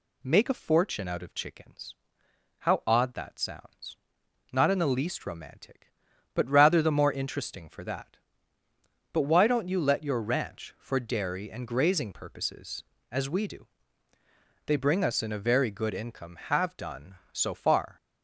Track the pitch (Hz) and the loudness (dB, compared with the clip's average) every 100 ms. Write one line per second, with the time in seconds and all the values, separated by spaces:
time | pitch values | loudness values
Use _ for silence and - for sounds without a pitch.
0 | _ _ 127 170 247 247 - 160 202 - | _ _ 2 2 4 -4 4 4 4 -4
1 | 90 87 90 - - - - - - - | -4 -4 -6 -8 -10 -12 -20 -16 -18 -18
2 | _ _ _ _ _ _ - 185 - 117 | _ _ _ _ _ _ 0 0 4 2
3 | 127 - 76 - - 78 - _ - - | 2 -4 -12 -8 -8 -8 -16 _ -18 -18
4 | _ _ _ _ _ 131 156 190 156 127 | _ _ _ _ _ 2 2 4 2 2
5 | 165 - - 85 76 - - - _ _ | -2 -6 -8 -10 -12 -16 -20 -20 _ _
6 | _ _ _ - 127 139 151 165 156 147 | _ _ _ -4 4 8 8 6 4 4
7 | 143 139 135 - - - 82 - 92 104 | 2 2 -4 -6 -8 -12 -14 -10 -8 -8
8 | - _ _ _ _ _ _ _ _ _ | -10 _ _ _ _ _ _ _ _ _
9 | _ 170 143 165 226 240 180 185 143 143 | _ -2 4 4 4 2 0 0 2 2
10 | 151 123 107 139 101 - - _ - 131 | 0 -2 0 -2 -4 -12 -18 _ -4 -4
11 | 117 110 92 92 104 117 120 120 160 180 | 0 -2 -2 -4 -8 -8 -4 0 2 0
12 | 110 - 87 - - - - - _ _ | -4 -8 -14 -8 -10 -10 -12 -14 _ _
13 | _ 131 135 180 214 - - _ _ _ | _ -4 -2 -2 -4 -8 -16 _ _ _
14 | _ _ _ _ _ _ - 147 135 180 | _ _ _ _ _ _ 0 2 2 2
15 | 156 - 110 107 104 127 120 98 110 95 | 0 -2 -4 -2 2 2 2 0 -2 -2
16 | 117 - 87 85 - 147 180 - 87 69 | -8 -10 -14 -14 -2 0 0 -4 -8 -8
17 | 73 95 _ - 104 90 156 135 82 - | -14 -20 _ -4 -4 0 2 2 0 -16
18 | _ _ | _ _